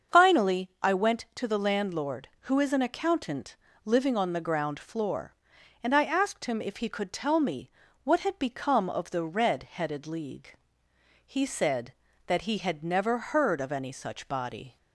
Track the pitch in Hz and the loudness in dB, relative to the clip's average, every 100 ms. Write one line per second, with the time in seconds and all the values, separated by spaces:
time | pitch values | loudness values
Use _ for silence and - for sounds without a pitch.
0 | _ 349 370 330 196 185 185 _ 196 190 | _ 8 8 6 4 0 -4 _ 0 4
1 | 220 233 - - 240 208 202 202 202 165 | 2 0 -6 -8 -2 0 2 0 0 -2
2 | 143 123 - _ - 269 277 269 247 - | -4 -6 -10 _ 0 0 2 0 -2 -2
3 | 330 330 - 139 - - _ _ 214 247 | 0 0 -2 -6 -8 -20 _ _ 2 2
4 | 269 226 180 170 165 156 147 147 - 226 | 2 0 0 -2 0 0 0 -4 -8 -4
5 | 208 127 - _ _ _ - _ 240 285 | -2 -4 -6 _ _ _ -20 _ 2 2
6 | 285 330 392 - - 226 196 - 180 - | 2 0 0 -4 -4 -4 -4 -4 -6 -4
7 | 196 - 277 320 262 131 123 _ _ _ | -6 -4 2 2 2 -2 -10 _ _ _
8 | - 339 392 381 254 - - 262 180 - | 0 2 2 -2 -4 -2 2 2 2 -4
9 | 170 170 165 185 233 135 - - 160 147 | -2 -4 -2 0 0 0 -6 -6 -4 -4
10 | 151 165 143 127 - _ _ _ _ _ | -6 -8 -8 -12 -16 _ _ _ _ _
11 | _ _ _ 269 269 - 165 131 120 _ | _ _ _ -4 -4 0 0 0 -6 _
12 | _ _ - 180 208 208 185 156 165 180 | _ _ -4 -2 0 -2 -2 -4 -2 0
13 | 208 233 - 302 269 156 131 139 131 - | 0 -2 0 0 2 0 -2 -4 -6 -10
14 | 120 107 - 135 123 113 131 _ _ | -10 -10 -6 -6 -4 -10 -16 _ _